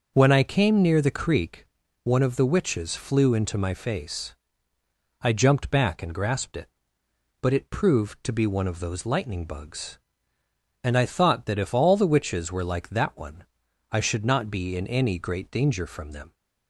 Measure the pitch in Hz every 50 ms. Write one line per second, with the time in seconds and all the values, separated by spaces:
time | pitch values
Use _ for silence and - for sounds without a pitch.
0 | _ _ _ 135 135 131 139 135 135 - - 190 202 214 214 208 185 165 160 156
1 | 139 139 - - - - 160 104 85 - - - _ _ _ _ _ _ _ _
2 | _ 120 123 127 139 127 123 - 135 127 156 185 - - - 87 82 82 - -
3 | - - 135 139 139 131 117 110 107 - - 104 98 95 90 - - 123 110 87
4 | 73 - - - - - - _ _ _ _ _ _ _ _ _ _ _ _ _
5 | _ _ _ _ - 123 110 101 131 135 143 135 - - - 139 131 95 82 -
6 | - 82 82 95 98 110 135 131 - - - 78 - _ _ _ _ _ _ _
7 | _ _ _ _ _ _ _ _ - 127 131 135 - _ - - - 196 147 113
8 | 107 104 - _ - - 110 113 113 107 95 95 95 92 85 82 87 85 87 87
9 | - 113 131 165 147 127 95 87 85 80 76 73 76 78 - - - - - _
10 | _ _ _ _ _ _ _ _ _ _ _ _ _ _ _ _ - 123 120 127
11 | 123 - - - 180 170 123 117 - - 104 101 98 - - 123 143 180 196 208
12 | 220 165 151 143 - - - 87 85 85 90 92 90 87 87 87 - - 95 110
13 | - - _ - 78 73 78 87 - _ _ _ _ _ _ _ _ _ - 110
14 | - - - 113 104 117 131 135 110 107 104 95 90 92 92 90 92 - 120 127
15 | 131 113 92 87 - - 87 90 95 _ - 117 139 147 120 92 85 - - -
16 | 76 73 73 73 71 78 _ _ _ _ _ _ _